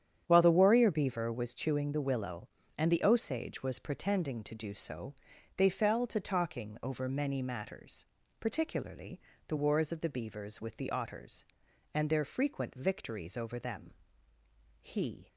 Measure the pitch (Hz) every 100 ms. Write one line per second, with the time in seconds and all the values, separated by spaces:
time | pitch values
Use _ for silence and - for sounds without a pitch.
0 | _ _ - 170 170 170 190 240 233 151
1 | 135 117 117 117 123 - - 147 143 147
2 | 135 123 95 85 - _ _ - 165 165
3 | 170 233 - 127 - - 135 131 - 139
4 | 202 202 147 117 104 113 104 101 - 78
5 | 104 - - - _ - 190 - 208 226
6 | 247 214 - 185 175 - 107 107 131 127
7 | 131 135 143 139 127 120 107 - - -
8 | - _ _ _ 220 - 320 143 92 85
9 | 92 180 - _ - 151 147 151 156 160
10 | 165 135 110 107 104 - 113 - 139 127
11 | 117 - - - - _ _ _ _ 156
12 | 151 156 147 - 285 - 123 131 151 190
13 | - 110 85 120 117 120 127 98 - -
14 | _ _ _ _ _ _ - _ - 214
15 | 139 - -